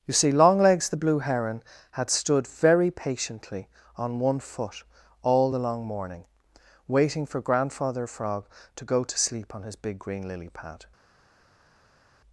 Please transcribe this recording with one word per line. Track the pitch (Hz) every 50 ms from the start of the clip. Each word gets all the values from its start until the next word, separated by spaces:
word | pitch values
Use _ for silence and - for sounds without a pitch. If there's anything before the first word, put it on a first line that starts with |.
| _
You | - 135
see | - - 147
Longlegs | 139 147 160 175 190 196 196 190 185 175 - -
the | -
Blue | 151 160 160 156 147
Heron | 131 143 131 123 113 110 113 113 _ - - - - _
had | - - 127 -
stood | - - - - 147 139 123
very | - - - - 160 170 175 175 180
patiently | 175 - - 143 127 - - - 117 107 - - 107 95 98 _ _ - _ - _
on | - 117 120 120 120
one | 123 135 135 135
foot | - - - - 117 101 - - - _ _ - _ _ _ _
all | - 127 127 131 131 131
the | 131 127
long | 123 120 117 117 113
morning | 110 107 101 95 90 90 85 85 _ _ _ _ _ _ - _ _ _ _ _ -
waiting | 127 139 151 147 - 160 147
for | - - 135
Grandfather | 113 - 123 123 135 139 - - 143 135 123 123 120 117
Frog | - - 113 104 104 101 101 _ - - - _ _
to | - 131
go | - 127 127 127
to | - - -
sleep | - - 120 117 104 _ -
on | 107
his | 95 110 98
big | _ - 110 101 92
green | - 101 98 98 95
lily | 92 92 90 85 87
pad. | _ - - 82 78 - - - _ _ _ _ _ _ _ _ _ _ _ _ _ _ _ _ _ _ _ _ _ _ _ _ _ _ _ _